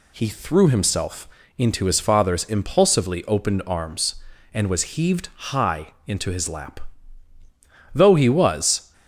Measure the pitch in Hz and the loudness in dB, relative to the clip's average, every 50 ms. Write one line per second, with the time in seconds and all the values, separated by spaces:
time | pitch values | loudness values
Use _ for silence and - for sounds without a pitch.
0 | _ _ _ - 117 107 - - - - 151 190 196 156 123 101 90 - - 87 | _ _ _ -4 -4 -4 -4 -8 -6 0 4 6 6 6 4 4 0 0 0 -2
1 | 78 78 - - - - - _ - _ _ - 127 113 - - 95 92 87 - | -4 -4 -8 -14 -18 -20 -20 _ -20 _ _ -2 -2 -2 0 0 0 0 0 0
2 | - - 107 107 101 92 87 85 - - 110 101 95 - - 180 190 190 - 120 | 0 2 2 4 4 2 0 -2 -4 -2 -4 -4 -4 0 2 2 4 4 2 0
3 | 87 92 87 87 - - 110 101 - 107 101 95 92 92 92 82 80 80 80 - | 0 -2 -6 -6 -2 -2 -2 0 0 -2 -2 -2 -2 -2 -4 -4 -4 -6 -6 -6
4 | - - - - - - - - - _ - 110 104 95 92 87 - - - 156 | -6 -6 -6 -10 -16 -18 -20 -20 -20 _ -4 -4 -2 0 0 -2 -2 -4 -4 -2
5 | 165 180 185 175 - - - - - - - 135 120 95 82 78 78 - _ _ | 0 0 0 -2 -4 -12 -18 -14 -10 -6 -2 0 0 0 -2 -4 -8 -16 _ _
6 | _ - 104 95 - 98 87 90 85 85 80 76 69 67 - - - - - - | _ -6 -6 -4 -4 -4 -4 -4 -6 -6 -8 -10 -12 -14 -12 -10 -10 -10 -10 -14
7 | - - - - - - - - - - _ _ _ _ - - - - - 127 | -20 -20 -20 -20 -20 -20 -20 -20 -20 -20 _ _ _ _ -20 -20 -20 -8 2 6
8 | 185 208 185 151 139 120 127 175 175 101 80 71 - - - - - _ _ _ | 6 8 8 8 6 4 4 4 2 2 2 0 -2 -2 -2 -2 -6 _ _ _
9 | _ | _